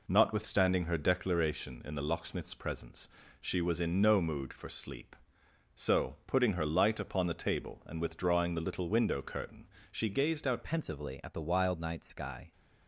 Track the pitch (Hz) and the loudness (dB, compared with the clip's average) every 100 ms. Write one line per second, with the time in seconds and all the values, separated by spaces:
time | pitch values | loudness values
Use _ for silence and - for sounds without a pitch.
0 | - 90 - 107 - - 92 92 85 82 | 4 4 4 2 0 2 4 2 0 2
1 | 82 90 95 87 80 76 - 62 - 76 | 2 2 2 2 2 0 -8 -10 -6 -2
2 | 73 82 - 92 - - 80 71 58 - | 0 0 -2 -6 -6 -6 -6 -6 -8 -12
3 | - - - - - 90 85 82 85 90 | -14 -18 -20 -14 -4 0 2 0 2 4
4 | 107 104 82 73 67 - 73 - - 62 | 6 6 4 -2 -4 -8 -6 -6 -6 -10
5 | - - - _ _ _ _ - - 92 | -12 -20 -20 _ _ _ _ -4 2 2
6 | 67 69 - 131 120 87 76 85 104 110 | 2 -8 -2 2 2 2 2 4 2 0
7 | 98 98 87 82 107 80 - - - 82 | -2 0 0 0 0 -2 -4 -12 -8 -4
8 | 82 - 90 87 87 82 82 90 85 113 | -4 0 2 2 2 0 -2 -2 0 2
9 | 107 71 - 76 - - - - - - | 2 -2 -4 -6 -6 -12 -20 -20 -14 -4
10 | 110 110 151 156 139 117 - 160 - 71 | -2 0 0 0 -2 -4 -2 -2 -2 -4
11 | 71 67 - 87 78 90 92 85 82 82 | -6 -6 -8 -6 0 2 2 0 -4 -6
12 | - - 67 64 85 _ _ _ | -10 -8 -8 -8 -14 _ _ _